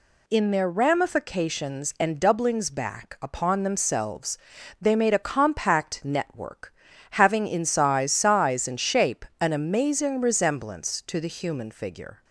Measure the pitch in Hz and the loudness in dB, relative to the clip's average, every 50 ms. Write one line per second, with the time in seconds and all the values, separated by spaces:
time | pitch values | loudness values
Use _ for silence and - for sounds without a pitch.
0 | _ _ _ _ _ _ 220 220 208 208 202 196 190 180 170 196 247 294 339 349 | _ _ _ _ _ _ 2 2 2 2 2 2 0 0 2 2 4 4 4 4
1 | 359 349 - 302 - - - 190 165 160 - - 156 139 139 135 143 - - _ | 2 0 0 -2 -2 -2 -4 -2 -2 -2 -2 -6 -6 -6 -6 -6 -8 -8 -4 _
2 | 165 160 160 143 170 196 220 214 240 240 233 226 196 151 139 139 123 104 101 - | -2 -2 0 2 4 4 4 4 0 0 0 -2 -4 -4 -6 -6 -6 -6 -8 -10
3 | - _ - _ - 135 - - 170 175 190 196 196 196 202 190 - - 156 117 | -16 _ -12 _ -12 -10 -6 -2 0 0 0 0 0 -2 -2 -2 -2 -2 0 -2
4 | 107 107 87 - - - - _ - - - - - - - _ 180 214 220 220 | -2 -4 -6 -8 -8 -10 -10 _ -14 -20 -20 -20 -20 -20 -20 _ 0 2 2 4
5 | 226 220 208 202 _ - - 269 277 311 294 - - 202 170 156 - _ - - | 4 2 2 2 _ -2 2 2 2 2 2 0 2 2 2 2 2 _ -12 -10
6 | - 139 143 143 - - - 113 85 - - _ - - _ _ _ - - - | -6 -2 -2 -2 -2 -4 -10 -12 -12 -12 -12 _ -20 -20 _ _ _ -20 -20 -20
7 | - - - - 196 190 214 220 214 - - 170 170 156 - 160 147 139 135 135 | -20 -8 4 6 6 6 6 2 -2 -2 -2 -2 -2 0 2 2 2 4 4 2
8 | 135 143 - - - 208 208 202 170 135 127 123 - 131 127 123 - - - 254 | 2 0 0 2 4 4 4 4 4 2 0 -2 -4 -6 -4 -4 -4 0 2 4
9 | 202 135 110 _ - - _ _ 165 165 156 147 151 160 190 226 277 294 294 269 | 2 2 0 _ -14 -20 _ _ -2 0 0 0 -2 0 0 0 0 0 0 -2
10 | 302 277 269 254 247 240 226 - 180 160 147 127 110 107 98 82 - - - - | -2 -2 -2 0 0 0 2 2 0 0 0 -2 -6 -10 -10 -8 -8 -8 -8 -8
11 | _ - - 165 151 170 - - - 170 156 131 110 110 - - 110 95 82 95 | _ -6 -6 -4 -4 -6 -8 -6 -6 -4 -4 -4 -6 -10 -10 -8 -8 -8 -8 -10
12 | - - - _ _ _ | -16 -16 -16 _ _ _